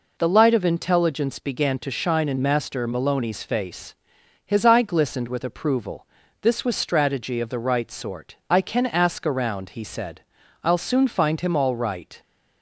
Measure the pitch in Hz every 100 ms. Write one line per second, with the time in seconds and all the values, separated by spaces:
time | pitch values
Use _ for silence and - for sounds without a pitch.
0 | _ _ 170 196 226 226 175 170 - 175
1 | 170 139 139 - 143 127 143 131 - -
2 | 180 160 151 131 135 147 - 131 120 123
3 | 139 139 117 107 - 117 95 - - _
4 | _ _ _ _ _ 202 233 233 226 170
5 | 147 131 117 123 123 - 156 131 104 80
6 | _ _ _ _ 220 233 254 - - 165
7 | 143 135 117 120 117 120 120 123 117 -
8 | 110 87 - - _ 185 - 240 254 175
9 | 175 - 156 131 123 98 95 120 107 -
10 | 90 80 _ _ _ _ 160 175 - 254
11 | 269 - 151 156 175 165 135 120 117 92
12 | - - _ _ _ _